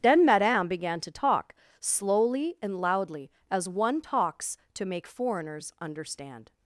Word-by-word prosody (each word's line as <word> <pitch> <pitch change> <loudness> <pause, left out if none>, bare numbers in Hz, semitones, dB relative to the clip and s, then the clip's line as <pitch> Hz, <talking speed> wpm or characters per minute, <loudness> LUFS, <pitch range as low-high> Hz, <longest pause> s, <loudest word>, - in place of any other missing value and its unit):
Then 295 +9 +8
Madame 205 - +6
began 175 -2 -3
to 170 - -7
talk, 275 - +1 0.3
slowly 235 - +2
and 195 -3 -5
loudly, 180 -6 -1 0.2
as 190 -1 -1
one 225 - 0
talks 315 - -1 0.2
to 205 - -5
make 180 -2 -6
foreigners 160 - -5
understand. 140 -7 -10
190 Hz, 135 wpm, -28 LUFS, 165-230 Hz, 0.3 s, Then